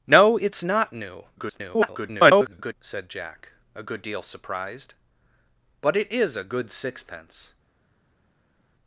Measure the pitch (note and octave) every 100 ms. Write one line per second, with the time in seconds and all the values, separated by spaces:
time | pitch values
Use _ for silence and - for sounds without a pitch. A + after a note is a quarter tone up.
0 | - D3+ G#3 A3+ G3+ - F3 G#3 A3 A#2
1 | G2 F2+ - _ A2 - G2 A3+ A3+ -
2 | G#2+ G#2 - G3 - F2 - - - G#2
3 | F#2 F#2+ E2 - - _ _ G#2 A2 A2
4 | G#2+ G2+ - F#2+ - F#2+ F#2+ B2 - _
5 | _ _ _ _ _ _ _ _ C#3+ F#3
6 | G#3 A#3+ G3 A2 F#2+ B2 A2+ - C3 -
7 | - E2 D#2+ - - _ _ _ _ _
8 | _ _ _ _ _ _ _ _